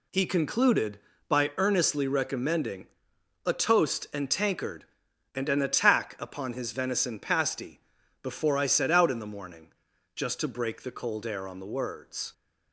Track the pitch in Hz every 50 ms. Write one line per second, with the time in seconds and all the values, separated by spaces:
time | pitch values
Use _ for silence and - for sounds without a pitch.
0 | _ _ - 185 190 185 - 175 156 131 - 226 262 262 214 135 110 107 101 -
1 | _ _ _ _ _ _ 156 143 143 147 - - 190 208 202 185 190 - - 147
2 | 139 135 135 135 131 131 143 123 123 147 170 170 139 113 98 92 - _ _ _
3 | _ _ _ _ _ _ _ _ _ 175 170 170 - - 226 214 165 139 - -
4 | - - - 147 143 131 - - 208 208 185 - - 104 87 80 - _ _ _
5 | _ _ _ _ _ _ _ 135 139 143 139 143 139 139 - - - 214 165 120
6 | - - - - 131 - - 151 135 127 113 127 120 110 - 131 131 127 127 -
7 | - 131 113 104 - - 185 165 156 - - - 104 82 80 _ _ _ _ _
8 | _ _ _ _ - - - - - 151 139 139 143 131 - - - 135 165 180
9 | 175 156 127 117 110 104 104 101 95 87 87 82 80 _ _ _ _ _ _ _
10 | _ _ _ - 139 123 - - - 139 110 123 120 113 110 - - 127 - -
11 | - 120 107 107 101 113 107 98 95 95 92 95 95 101 113 135 127 104 85 78
12 | 78 _ - - - - - _ _ _ _ _ _ _